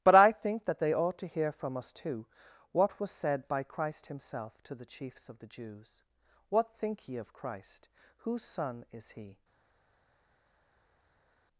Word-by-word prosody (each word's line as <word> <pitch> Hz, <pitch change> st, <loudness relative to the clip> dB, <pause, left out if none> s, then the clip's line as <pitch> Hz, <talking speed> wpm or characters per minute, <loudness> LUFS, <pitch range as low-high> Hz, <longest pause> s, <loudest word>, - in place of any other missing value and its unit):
But 185 Hz, 0 st, +11 dB
I 200 Hz, +3 st, +14 dB
think 215 Hz, 0 st, -3 dB
that -, -, -1 dB
they 155 Hz, -1 st, +3 dB
ought 175 Hz, +2 st, +1 dB
to 185 Hz, -, -7 dB
hear 155 Hz, -2 st, 0 dB
from 140 Hz, -3 st, -6 dB
us 125 Hz, -, -4 dB
too 110 Hz, -2 st, -5 dB, 0.4 s
what 195 Hz, +4 st, +4 dB
was 205 Hz, -2 st, -2 dB
said 140 Hz, -3 st, -1 dB
by 140 Hz, -2 st, 0 dB
Christ 155 Hz, +2 st, -4 dB
Himself 130 Hz, -6 st, -8 dB
to -, -, -10 dB
the 125 Hz, 0 st, -15 dB
chiefs 130 Hz, 0 st, -9 dB
of 120 Hz, -, -16 dB
the 115 Hz, -, -16 dB
Jews, 110 Hz, -1 st, -13 dB, 0.4 s
What 225 Hz, +2 st, +3 dB
think 215 Hz, -9 st, -5 dB
ye 125 Hz, -, -6 dB
of 115 Hz, -1 st, -10 dB
Christ? 95 Hz, 0 st, -9 dB, 0.3 s
whose 230 Hz, 0 st, -3 dB
son 130 Hz, -8 st, -4 dB
is 115 Hz, -1 st, -10 dB
He? 100 Hz, -3 st, -16 dB
145 Hz, 165 wpm, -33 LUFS, 120-190 Hz, 0.4 s, I